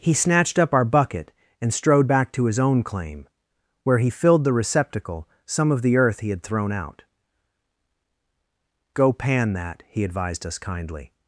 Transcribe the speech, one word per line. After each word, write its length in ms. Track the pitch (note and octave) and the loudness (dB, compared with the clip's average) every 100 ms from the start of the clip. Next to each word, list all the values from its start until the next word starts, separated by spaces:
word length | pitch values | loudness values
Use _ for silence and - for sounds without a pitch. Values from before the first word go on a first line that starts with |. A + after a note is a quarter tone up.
He 140 | E3 | 0
snatched 420 | D3+ F3 F3 E3+ - | 0 2 2 2 0
up 160 | E3 | 2
our 100 | C3 | 2
bucket 480 | A#2+ D3 C3+ F2 D#2 _ _ _ | 4 2 0 -4 -12 _ _ _
and 100 | A#2+ | -4
strode 380 | - D#3 C#3+ C3+ | 0 4 4 4
back 240 | C3+ B2+ | 2 0
to 140 | - | -2
his 120 | A#2+ G#2+ | -2 0
own 280 | C3+ B2+ | 2 0
claim, 420 | A2 G2 E2 D2 C#2+ _ _ _ _ _ | -2 -8 -8 -12 -18 _ _ _ _ _
where 160 | C3 B2 | 0 2
he 100 | B2 | 2
filled 360 | - E3+ E3+ | 2 4 4
the 80 | C#3 | 2
receptacle 720 | A#2+ G#2+ D#3 C#3+ G#2+ - E2 - _ | 0 0 -2 -2 -6 -8 -10 -12 _
some 280 | - - D3+ | -8 -2 0
of 100 | C3+ | 2
the 140 | B2 B2 | 2 4
earth 240 | B2 G#2 | 2 0
he 80 | G#2+ | -6
had 120 | F#2 | -6
thrown 300 | - A2 G#2 | -4 -4 -2
out. 320 | G2+ D2+ - _ _ _ _ _ _ _ _ _ _ _ _ _ _ _ _ _ _ _ | -4 -8 -14 _ _ _ _ _ _ _ _ _ _ _ _ _ _ _ _ _ _ _
"Go 160 | - C3+ | 0 2
pan 440 | B2 C3+ C3 A2+ | 2 -2 0 0
that," 280 | F#2 E2+ D#2 _ | -2 -6 -12 _
he 160 | A2 | -4
advised 420 | G2 F#2 F2+ E2+ E2+ | -4 -4 -6 -6 -10
us 100 | - | -10
kindly. 540 | - F2+ E2 D#2 B1 _ | -8 -8 -8 -12 -16 _